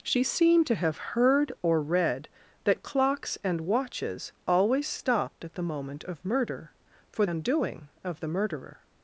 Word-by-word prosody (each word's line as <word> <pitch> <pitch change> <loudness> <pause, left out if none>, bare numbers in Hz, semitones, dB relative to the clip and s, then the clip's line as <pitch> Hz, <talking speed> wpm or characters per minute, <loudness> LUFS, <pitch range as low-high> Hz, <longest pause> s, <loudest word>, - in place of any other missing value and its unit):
She 250 - +2
seemed 335 +4 +5
to 235 - +3
have 160 -6 -1
heard 265 +3 +3
or 165 -2 +3
read 150 -3 0 0.4
that - - +2
clocks 275 0 0
and 175 -4 0
watches 240 +10 -2
always 215 +11 +3
stopped 245 - -1
at 165 - -11
the 180 - -5
moment 145 -3 -5
of 180 -4 -8
murder 240 +6 -2 0.4
for 210 - +2
undoing 170 - -2
of 175 -4 -5
the 160 - -5
murderer. 195 +7 -3
190 Hz, 155 wpm, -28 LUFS, 165-260 Hz, 0.4 s, seemed